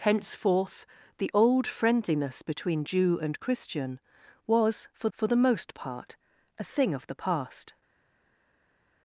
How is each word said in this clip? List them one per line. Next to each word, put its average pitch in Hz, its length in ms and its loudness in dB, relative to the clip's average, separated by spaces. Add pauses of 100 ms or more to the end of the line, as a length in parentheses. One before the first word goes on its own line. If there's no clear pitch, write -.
Henceforth 190 840 0 (320)
the - 120 -2
old 247 360 4
friendliness 175 760 0
between 156 440 -2
Jew 180 340 2
and 151 200 -4
Christian 135 600 -4 (480)
was, 220 460 0
for - 180 -4
for - 160 -4
the 233 100 2
most 247 380 2
part, - 420 -10 (400)
a 208 60 -8
thing 226 320 0
of 127 100 -8
the - 100 -12
past. - 600 -6 (1400)